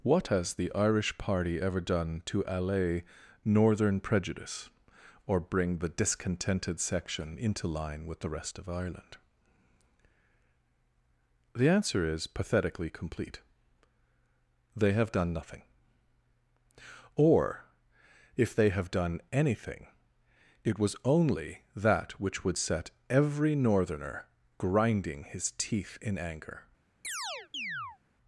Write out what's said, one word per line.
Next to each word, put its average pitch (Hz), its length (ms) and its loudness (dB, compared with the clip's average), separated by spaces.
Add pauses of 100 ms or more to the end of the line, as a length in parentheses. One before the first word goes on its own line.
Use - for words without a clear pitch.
What 180 260 2
has 92 280 0
the 90 220 -2
Irish 107 420 2
Party 87 420 -2
ever 92 220 0
done 85 440 -2
to 101 200 -2
allay 92 580 0 (400)
Northern 107 560 6
prejudice, - 680 -2 (560)
or 95 140 2
bring 90 380 0
the 82 120 -2
discontented 92 920 -2
section 80 600 -4
into 107 280 -2
line 78 380 -6
with 80 140 -8
the 82 100 -6
rest - 300 -8
of 90 100 -12
Ireland? 87 480 -8 (2500)
The 123 120 4
answer 160 400 2
is 80 200 -2
pathetically 90 640 -2
complete. - 500 -10 (1300)
They 104 180 4
have 110 180 2
done 87 220 0
nothing. - 300 -10 (1500)
Or, 120 500 4 (680)
if 117 180 2
they 107 160 4
have 92 220 -2
done 85 280 0 (120)
anything, 123 560 -2 (760)
it 104 140 0
was 104 260 2
only 123 600 2 (120)
that 101 440 2
which 98 240 -4
would 90 160 0
set - 340 -2 (180)
every 147 460 2
Northerner 87 720 0 (300)
grinding 95 680 2
his - 340 -8
teeth - 440 -4
in 95 160 -2
anger. 80 500 -8 (1600)